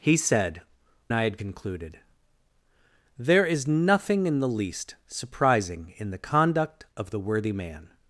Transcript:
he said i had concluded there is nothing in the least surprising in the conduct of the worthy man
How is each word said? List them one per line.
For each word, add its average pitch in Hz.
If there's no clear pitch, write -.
he 160
said 90
i 113
had 101
concluded 92
there 165
is 156
nothing 190
in 147
the 135
least 107
surprising 90
in 104
the 92
conduct 156
of 101
the 107
worthy 107
man 85